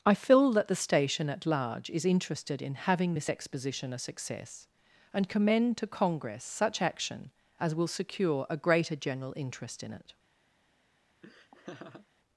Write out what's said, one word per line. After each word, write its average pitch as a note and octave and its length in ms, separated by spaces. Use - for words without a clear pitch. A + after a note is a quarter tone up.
I G#3 120
feel C4 380
that G#3 140
the F#3+ 80
station D3 540
at C3+ 160
large B2+ 460
is D#3 140
interested F3+ 540
in C#3 140
having F3+ 400
this D#3 180
exposition C3 680
a - 40
success, - 720
and G3 160
commend A3 500
to G#3+ 100
Congress C3+ 560
such - 400
action - 480
as E3 140
will E3 140
secure D#3+ 600
a D#3+ 100
greater E3 380
general C3 400
interest B2 460
in A2 100
it. - 220